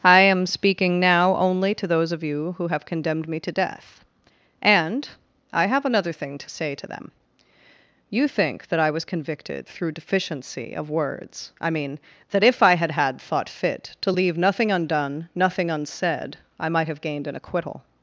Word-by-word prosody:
I 180 0 +11
am 190 -1 +6
speaking 185 -1 +2
now 180 +1 +5
only 185 +2 +2
to 205 - -5
those 165 -2 +1
of 170 -1 -5
you 155 +4 -4
who 170 -1 -3
have 150 -2 -3
condemned 160 -1 -3
me 160 -1 -4
to 175 - -5
death. 190 +1 -4 0.6
And 210 - +4 0.5
I - - +3
have 275 +1 +1
another 210 -10 +1
thing 145 -3 -9
to - - -14
say 155 -4 -5
to - - -12
them: - - -13 1.0
You 260 +8 +2
think 200 - -2
that 165 - +1
I 155 -1 +4
was 160 +2 -3
convicted 160 -4 -7
through 170 -2 -5
deficiency 155 -7 -5
of 150 - -7
words, 150 -2 -5
I 165 - 0
mean, 150 -2 -4 0.3
that 200 -1 +2
if 245 +2 +6
I 180 - +8
had 165 -1 0
had 135 -4 0
thought - - -2
fit - - -5
to 190 - +1
leave 180 -2 +1
nothing 200 +5 +2
undone, 155 -3 -1
nothing 180 -1 +1
unsaid, 150 -2 -3 0.2
I 160 - -3
might 165 -1 +1
have 155 -2 -7
gained 150 -2 -5
an 145 - -6
acquittal. - - -6
170 Hz, 185 wpm, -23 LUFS, 155-185 Hz, 1.0 s, I